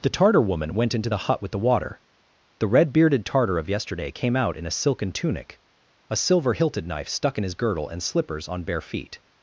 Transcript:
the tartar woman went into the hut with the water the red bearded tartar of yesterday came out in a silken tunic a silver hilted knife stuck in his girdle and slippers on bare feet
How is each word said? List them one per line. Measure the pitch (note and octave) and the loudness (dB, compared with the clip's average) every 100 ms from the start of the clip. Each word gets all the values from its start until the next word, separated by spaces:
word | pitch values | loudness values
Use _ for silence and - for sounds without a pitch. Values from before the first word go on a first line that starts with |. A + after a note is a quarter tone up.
the | C3+ | -2
tartar | - G3 G3 | 4 6 6
woman | G#2 E2 D#2 | 4 0 -2
went | F#2 A#2 | 0 0
into | A#2 A2 | 0 -2
the | G#2 - | -2 0
hut | C3 | -2
with | G2+ | -2
the | G2+ | -2
water | A#2 A#2 - - _ _ _ _ _ _ | 2 2 0 -10 _ _ _ _ _ _
the | G#2 | 4
red | B2 E3 | 4 6
bearded | C#3+ D#3+ C3+ - | 4 4 4 0
tartar | C3+ A2+ F2 | 0 2 0
of | D#2+ | 0
yesterday | G2+ - E2+ D2 | -4 -4 -6 -6
came | - B2 B2+ | -2 0 0
out | G#2+ D#2+ | 0 -2
in | |
a | E2 | -6
silken | - D3 C3 F#2+ | -2 -2 0 -4
tunic | - E3+ E2 - - _ _ _ _ _ | -2 -2 -4 -8 -20 _ _ _ _ _
a | |
silver | A2+ - F3+ C3 | -4 2 2 2
hilted | G#2+ D#3+ - E2 | 0 0 0 -6
knife | D2+ - | -8 -6
stuck | - C#3+ A#2+ | -2 -2 -2
in | |
his | G2 F2+ | -4 -2
girdle | A#2 E2 D2 | -2 -2 -4
and | F2 | -6
slippers | - E3+ D#3 D#2 D#2 | -2 -2 -2 -8 -6
on | F2+ | -6
bare | E2+ E2+ | -4 -4
feet | - - - - _ _ | -4 -10 -10 -18 _ _